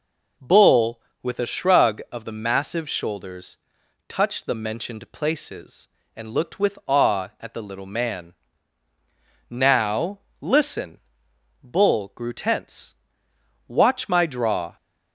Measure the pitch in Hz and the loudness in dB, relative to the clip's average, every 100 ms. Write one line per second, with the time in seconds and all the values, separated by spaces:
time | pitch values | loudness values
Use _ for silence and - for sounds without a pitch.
0 | _ _ _ _ 127 196 190 127 113 117 | _ _ _ _ 6 8 8 6 2 -4
1 | _ _ 127 123 117 - 185 180 117 107 | _ _ -6 -4 -4 -2 4 6 4 0
2 | - 120 110 107 113 123 147 170 156 - | -10 -10 -8 -6 -2 0 -2 -6 -4 -4
3 | 117 101 95 92 - - _ _ _ _ | -4 -6 -8 -12 -14 -18 _ _ _ _
4 | _ - 208 - - 113 110 113 - 110 | _ -2 0 0 -4 -4 -4 -6 -8 -10
5 | 101 - 151 160 - - - - - _ | -12 -4 -4 -2 -6 -10 -14 -18 -18 _
6 | _ - 110 120 - - 196 - - 139 | _ -14 -4 -2 -4 -2 -4 -4 0 2
7 | 123 98 95 _ 113 117 104 98 98 107 | 4 2 -4 _ -12 -10 -10 -10 -6 -4
8 | 120 95 85 _ _ _ _ _ _ _ | -4 -4 -10 _ _ _ _ _ _ _
9 | _ _ _ _ _ 120 135 127 104 110 | _ _ _ _ _ 0 2 4 2 -2
10 | 175 202 _ _ 156 269 294 - 87 82 | -4 -8 _ _ 2 2 2 -2 -6 -14
11 | _ _ _ _ _ _ 127 151 202 113 | _ _ _ _ _ _ -6 2 2 2
12 | 98 - 120 - 220 170 - - - _ | -4 -8 -8 -4 -4 -4 -6 -10 -10 _
13 | _ _ _ _ _ _ _ 120 220 254 | _ _ _ _ _ _ _ 2 2 2
14 | - 180 170 131 113 98 85 _ _ _ | 0 0 0 -2 -2 -2 -4 _ _ _
15 | _ | _